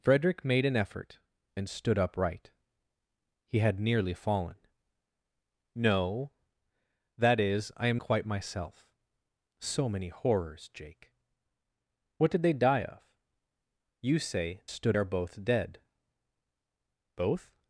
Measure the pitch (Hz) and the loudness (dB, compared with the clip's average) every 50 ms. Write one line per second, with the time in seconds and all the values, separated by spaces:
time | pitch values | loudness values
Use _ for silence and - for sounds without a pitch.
0 | _ 127 135 143 151 185 175 - - 131 123 131 127 139 131 113 101 - - 92 | _ 6 4 6 4 0 0 0 0 2 2 2 2 2 2 2 0 0 -4 -12
1 | 92 _ - _ _ _ _ _ _ _ _ 98 98 101 - - - 117 107 98 | -12 _ -20 _ _ _ _ _ _ _ _ -8 -8 -8 -8 -4 0 0 2 2
2 | 92 90 - 90 92 85 82 - _ - _ _ _ _ _ _ _ _ _ _ | 2 0 0 -2 -2 -2 -2 -6 _ -20 _ _ _ _ _ _ _ _ _ _
3 | _ _ _ _ _ _ _ _ _ _ - 110 107 110 98 98 104 113 120 113 | _ _ _ _ _ _ _ _ _ _ -2 2 2 2 0 0 -2 0 0 0
4 | 95 90 87 - - 107 104 98 87 87 95 _ _ _ _ _ _ _ _ _ | 0 -2 -4 -4 -2 -2 -2 -2 -2 -6 -10 _ _ _ _ _ _ _ _ _
5 | _ _ _ _ _ _ _ _ _ _ _ _ _ _ _ 120 117 110 101 95 | _ _ _ _ _ _ _ _ _ _ _ _ _ _ _ 0 2 2 4 4
6 | 90 90 101 123 139 143 _ _ _ _ _ _ _ _ _ _ _ _ _ _ | 0 0 -4 -6 -8 -12 _ _ _ _ _ _ _ _ _ _ _ _ _ _
7 | _ _ _ - 117 120 123 110 104 98 98 104 107 - - - 117 120 120 117 | _ _ _ 2 4 4 4 4 4 2 2 0 -2 -6 -8 -2 0 0 0 0
8 | - - 113 110 104 107 104 98 - - - 98 85 - _ - _ _ _ _ | 0 0 0 0 0 -2 -4 -4 -6 -6 -8 -8 -8 -8 _ -20 _ _ _ _
9 | _ _ _ _ _ _ _ _ _ _ _ _ - - - - 139 120 101 95 | _ _ _ _ _ _ _ _ _ _ _ _ -10 -6 -4 -2 -2 -2 -2 -4
10 | 92 87 - - - 120 110 95 85 78 73 - - - _ - 78 76 78 _ | -6 -8 -10 -2 0 2 2 2 0 -4 -12 -16 -20 -20 _ -18 -18 -18 -20 _
11 | - _ _ _ _ _ _ _ _ _ _ _ _ _ _ _ _ _ _ _ | -20 _ _ _ _ _ _ _ _ _ _ _ _ _ _ _ _ _ _ _
12 | _ _ _ _ 156 160 - 175 165 170 156 123 123 127 139 123 92 - - - | _ _ _ _ 0 0 2 2 2 0 2 4 2 2 2 2 -2 -6 -10 -18
13 | _ _ _ _ _ _ _ _ _ _ _ _ _ _ _ _ _ _ _ _ | _ _ _ _ _ _ _ _ _ _ _ _ _ _ _ _ _ _ _ _
14 | - 123 156 160 - - - 95 85 85 92 101 _ - - - - 117 101 104 | -2 0 0 0 -2 -4 -4 -4 -4 -4 -6 -10 _ -16 -16 -2 0 2 2 2
15 | 104 95 95 90 87 87 - 110 98 110 120 113 85 87 - - _ _ _ _ | 0 0 -2 -4 -4 -6 -8 -8 -2 0 0 0 -2 -6 -12 -20 _ _ _ _
16 | _ _ _ _ _ _ _ _ _ _ _ _ _ _ _ _ _ _ _ _ | _ _ _ _ _ _ _ _ _ _ _ _ _ _ _ _ _ _ _ _
17 | _ _ _ - 90 98 151 185 - _ _ _ _ | _ _ _ -4 -2 -2 -2 -4 -8 _ _ _ _